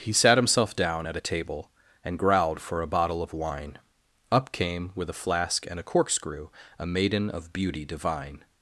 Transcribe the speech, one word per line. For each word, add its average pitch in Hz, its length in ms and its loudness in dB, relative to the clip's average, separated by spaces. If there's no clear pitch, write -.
He 107 120 -4
sat 120 260 8
himself 117 360 2
down 82 320 0
at 82 120 -6
a - 40 -4
table, 82 500 -6
And 90 160 -4
growled 92 400 4
for 85 220 -4
a 80 60 -4
bottle 85 320 0
of 82 140 -6
wine; 76 460 -6
Up 131 220 4
came 87 420 -4
with 87 160 -4
a - 100 -12
flask 85 480 0
and 87 120 -8
a 82 40 -12
corkscrew 76 680 -2
A 80 80 -6
maiden 101 440 2
of 82 220 -10
beauty 87 320 -2
divine. 73 600 -6